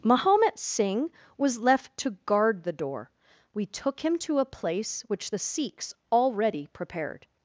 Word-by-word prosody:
Mahomet 385 - +6
Singh 220 +8 0 0.3
was 275 -4 +1
left 260 +3 +3
to 260 -8 -3
guard 210 -3 +3
the 175 0 -3
door. 135 -6 -7 0.4
We 210 0 -3
took 275 +9 -4
him 320 +2 +1
to 315 -4 -1
a 270 - +4
place 210 0 -4
which 205 -1 -4
the 210 - -2
Sikhs 265 - -4 0.2
already 220 - +3
prepared. 165 -4 -7
220 Hz, 155 wpm, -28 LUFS, 190-270 Hz, 0.4 s, Mahomet